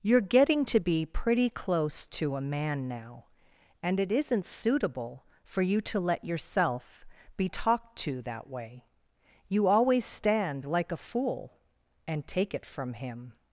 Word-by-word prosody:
You're 245 Hz, +4 st, +6 dB
getting 275 Hz, -, +6 dB
to 235 Hz, -3 st, +4 dB
be 165 Hz, -3 st, +1 dB
pretty 235 Hz, -, +1 dB
close 165 Hz, -9 st, -2 dB
to 145 Hz, -3 st, -2 dB
a -, -, -4 dB
man 145 Hz, -1 st, -2 dB
now, 120 Hz, -1 st, -10 dB, 0.6 s
and 180 Hz, +2 st, 0 dB
it 195 Hz, +1 st, 0 dB
isn't 245 Hz, -, +1 dB
suitable 130 Hz, -, -2 dB, 0.2 s
for 190 Hz, -, -4 dB
you 195 Hz, +4 st, +3 dB
to 210 Hz, 0 st, -2 dB
let 175 Hz, -2 st, 0 dB
yourself 125 Hz, -6 st, -1 dB, 0.3 s
be 190 Hz, -1 st, 0 dB
talked 230 Hz, +4 st, 0 dB
to 135 Hz, -5 st, -3 dB
that 120 Hz, +1 st, -9 dB
way. 125 Hz, -1 st, -11 dB, 0.6 s
You 200 Hz, 0 st, +3 dB
always 240 Hz, +4 st, +5 dB
stand 195 Hz, -11 st, 0 dB
like 175 Hz, +4 st, -1 dB
a 170 Hz, -, -3 dB
fool 245 Hz, +8 st, -4 dB, 0.6 s
and 155 Hz, -3 st, -4 dB
take 195 Hz, +2 st, -1 dB
it -, -, -5 dB
from 130 Hz, -4 st, -7 dB
him." 120 Hz, -1 st, -10 dB
175 Hz, 155 wpm, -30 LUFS, 135-220 Hz, 0.6 s, You're